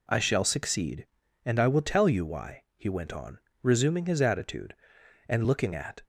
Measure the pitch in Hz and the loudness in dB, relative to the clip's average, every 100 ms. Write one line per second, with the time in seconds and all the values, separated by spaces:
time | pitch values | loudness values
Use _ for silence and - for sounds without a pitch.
0 | - 113 - 98 98 143 - - 78 - | 0 0 2 2 2 -2 -4 -2 -4 -6
1 | - _ _ _ - 117 120 147 151 202 | -14 _ _ _ -2 2 4 2 2 2
2 | 208 101 78 80 50 - _ _ 104 92 | 4 2 -2 -6 -10 -16 _ _ -4 -4
3 | 82 78 60 - _ _ 127 120 139 175 | -6 -10 -12 -16 _ _ 2 4 4 0
4 | 175 160 127 92 - 58 50 - _ - | -2 2 2 2 -4 -10 -12 -18 _ -20
5 | - _ - 117 113 139 104 82 73 - | -20 _ -2 0 2 2 0 -4 -10 -14